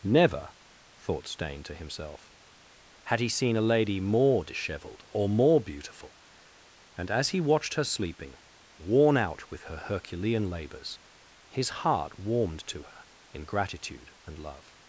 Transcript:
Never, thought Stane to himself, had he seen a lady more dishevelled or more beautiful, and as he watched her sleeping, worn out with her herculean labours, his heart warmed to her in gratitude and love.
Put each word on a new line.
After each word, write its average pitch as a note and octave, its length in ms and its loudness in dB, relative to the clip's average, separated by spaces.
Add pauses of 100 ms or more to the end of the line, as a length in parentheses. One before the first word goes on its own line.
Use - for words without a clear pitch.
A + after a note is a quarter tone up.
Never, G2+ 460 4 (480)
thought - 300 -4
Stane C#2+ 360 -8
to D2+ 120 -12
himself, D#2 580 -12 (720)
had A#2 140 2
he A#2 100 2
seen A#2 260 2
a A2 140 4
lady G#2+ 300 4
more A2 440 4
dishevelled - 680 -10
or G2+ 180 0
more B2+ 320 6
beautiful, - 560 -14 (800)
and F#2 140 -6
as B2 180 0
he F#3 120 0
watched D3+ 340 2
her D3+ 80 0
sleeping, D#2+ 520 -6 (440)
worn C3+ 360 6
out F#2 360 -2
with - 120 -10
her - 140 -10
herculean G2+ 720 -2
labours, - 480 -10 (520)
his C3 200 -4
heart F2+ 480 -2
warmed G2 480 -2
to D2+ 180 -10
her - 220 -20 (260)
in D2+ 140 -10
gratitude - 640 -6 (160)
and D#2 140 -14
love. D2 360 -16 (140)